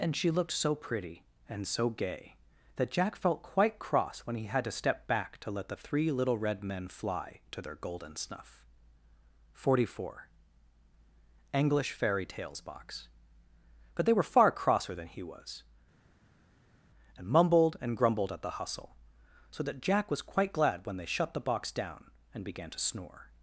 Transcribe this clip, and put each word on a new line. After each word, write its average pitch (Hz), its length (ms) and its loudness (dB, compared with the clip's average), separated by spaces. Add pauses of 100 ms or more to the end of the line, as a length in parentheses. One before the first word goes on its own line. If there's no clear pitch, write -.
And 165 140 0
she 170 160 2
looked 170 220 0
so 151 200 2
pretty 98 520 -4 (220)
and 101 200 -4
so 117 240 0
gay 92 420 -6 (440)
that 127 120 2
Jack 185 260 0
felt - 280 0
quite 214 340 2
cross - 440 0
when 120 140 -6
he 110 100 -4
had 117 180 0
to 113 80 -4
step - 340 -2
back 110 360 -2
to 110 100 -6
let 101 180 -4
the 98 60 -4
three 156 360 0
little 127 280 0
red 104 240 -2
men 95 240 -4
fly - 540 -6 (100)
to - 100 -8
their 78 140 -8
golden 85 400 -10
snuff - 500 -12 (880)
forty 127 420 2
four - 320 -10 (1300)
ENGLISH 143 380 2
FAIRY 98 340 0
TALES 78 360 -10
box. - 480 -14 (840)
But 165 140 0
they 226 60 6
were 208 200 2
far 226 180 10
crosser - 440 2
than 82 140 -10
he - 120 -12
was, - 420 -12 (1500)
and 90 80 -10
mumbled 165 560 6
and 117 160 -2
grumbled 107 340 4
at 87 100 -8
the 87 100 -4
hustle, - 440 -8 (540)
so - 140 -8
that 139 180 -6
Jack 208 280 2
was 147 120 0
quite 196 320 0
glad 120 320 2
when 101 100 -4
they 87 100 -6
shut - 280 -2
the 151 80 -2
box 117 280 -2
down 90 420 -6 (220)
and 98 120 -8
began 87 240 -8
to - 80 -12
snore. - 520 -6 (120)